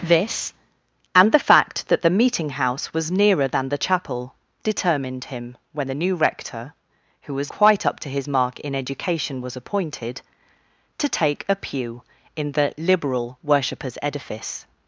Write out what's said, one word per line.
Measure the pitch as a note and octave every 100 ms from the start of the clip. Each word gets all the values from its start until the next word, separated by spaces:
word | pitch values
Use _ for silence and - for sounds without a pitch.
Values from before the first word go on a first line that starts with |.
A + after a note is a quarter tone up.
This, | E3 E3 A3 - - _ _ _ _ _ _
and | F#3 G#3
the | C4+
fact | - E3 - - -
that | F3
the | E3
meeting | F#3+ B3 - D3+
house | C3+ B2+ C3+ -
was | D#3+ D#3+
nearer | F#3 G#3 F3 C3+
than | C#3 C3
the | C#3+
chapel, | - F3+ - B2 B2 _ _ _
determined | A3 G#3+ F#3+ D3 C3 B2+
him, | - B2 A#2+ B2 _
when | D3 C3+
the | C3+
new | F3+ F3
rector, | D3+ - - A#2 C3 _ _ _ _ _
who | -
was | C#3 C#3+
quite | - G#3 G#3
up | - -
to | C#3+
his | C#3 C3+
mark | C3+ B2+ -
in | D3
education, | C3+ C3 C#3 - E3+ - C3
was | B2
appointed, | B2+ - G3+ E3 - A#2 B2+ _ _ _ _ _ _ _ -
to | C#4+
take | - D#3 D3 -
a |
pew | G3 - C3+ A#2+ A#2+ _ _ _
in | - D3
the | C#3 D3 -
"liberal" | E3+ F#3 C#3+ B2+ A#2+ C3
worshippers' | D3 C#3+ C3 C3 C3 -
edifice. | D3 C#3 - G#2+ - - - _